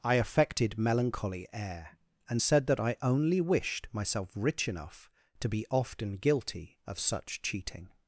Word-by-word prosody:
I 120 +1 +4
affected 120 -2 +3
melancholy 110 -5 0
air, 90 -8 -9 0.3
and 120 -1 0
said 145 +3 +5
that 140 - +3
I 115 +2 0
only 150 +8 +3
wished 180 +2 0
myself 105 -3 -2
rich 140 +10 0
enough 80 -4 -9 0.3
to 120 - -2
be 110 +1 -3
often 120 -5 -1
guilty 130 +6 -1
of - - -8
such - - -1
cheating. 95 -2 -5
115 Hz, 150 wpm, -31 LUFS, 100-130 Hz, 0.3 s, said